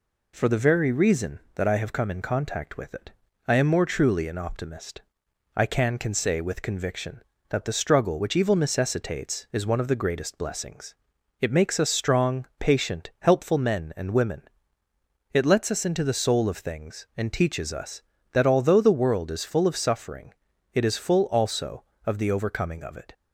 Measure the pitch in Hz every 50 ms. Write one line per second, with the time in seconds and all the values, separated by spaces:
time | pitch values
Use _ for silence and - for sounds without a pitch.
0 | _ _ _ _ _ _ _ - - 117 117 110 120 147 165 170 160 135 120 131
1 | 185 220 202 123 110 73 73 - _ _ _ - 98 104 104 104 110 107 - -
2 | 120 104 90 92 - - 127 131 147 - - 85 76 _ - - 65 - - -
3 | _ - _ _ _ _ _ _ _ - 120 127 143 151 160 175 180 - - -
4 | 156 127 98 85 80 80 82 90 87 85 - - - 80 80 85 - - - -
5 | _ _ _ _ _ _ _ _ _ _ _ 110 110 - - 143 127 117 120 120
6 | - 113 104 - - 101 85 80 82 90 92 - - - 101 92 90 87 - -
7 | - 82 78 - _ _ _ _ _ _ - 104 - - 110 - - - 156 139
8 | 117 95 80 78 101 104 - 170 190 202 208 180 151 139 - - 127 - - -
9 | - - 85 67 - - - - - _ - 110 101 107 113 123 123 131 135 113
10 | 110 90 85 82 80 - _ _ 82 76 - - - - - - - - _ _
11 | _ _ _ _ _ _ _ _ - 117 123 165 196 - - - 160 - - -
12 | - - 131 127 127 127 131 131 127 _ _ _ - - 143 131 - - 101 85
13 | - - _ _ - 170 185 180 - - 170 143 127 120 110 90 80 78 82 -
14 | 92 92 104 123 120 110 78 - _ _ _ _ _ _ _ _ _ _ _ _
15 | _ _ _ _ _ _ - 139 127 143 185 214 - - 220 - - 185 165 170
16 | 151 135 127 - - 131 120 120 113 104 90 - - 85 80 76 76 80 - -
17 | - _ _ - 113 113 - - 175 165 - - 80 76 80 64 - - - -
18 | _ _ _ _ _ _ - 127 127 135 131 131 123 147 180 214 214 226 185 120
19 | 123 131 113 92 82 80 80 82 - - - 156 180 180 156 - - 127 113 -
20 | - - 71 65 - - _ _ _ _ _ _ _ _ _ 127 117 110 - -
21 | - - 180 190 196 - - 117 113 107 - - - 64 - - _ _ _ _
22 | _ 113 104 104 110 101 98 98 107 101 - - 95 82 82 82 82 - - -
23 | - - - _ _ _